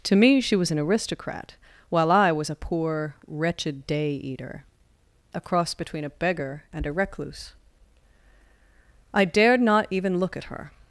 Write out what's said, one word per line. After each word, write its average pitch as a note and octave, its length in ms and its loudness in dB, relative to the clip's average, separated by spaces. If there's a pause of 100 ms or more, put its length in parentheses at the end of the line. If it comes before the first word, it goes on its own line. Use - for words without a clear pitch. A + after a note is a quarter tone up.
To - 120 2
me B3+ 260 6
she A3+ 140 0
was F3+ 160 0
an D3+ 80 0
aristocrat, - 760 -4 (340)
while E3 220 2
I F#3+ 200 6
was D3+ 180 -2
a D3+ 60 -6
poor, D#3 600 -4 (120)
wretched D#3 580 -4
"day" D3+ 280 -2
eater, C3 520 -10 (680)
a E3+ 80 -6
cross E3+ 320 -2
between D#3+ 300 -10
a D3 60 -8
beggar D3+ 540 -4 (100)
and D3+ 120 -6
a D3 60 -4
recluse. D#3+ 640 -6 (1600)
I G3 120 4
dared A3+ 360 4
not A3 300 4
even F#3 280 0
look F#3 160 -2
at - 100 -10
her. - 260 -14 (180)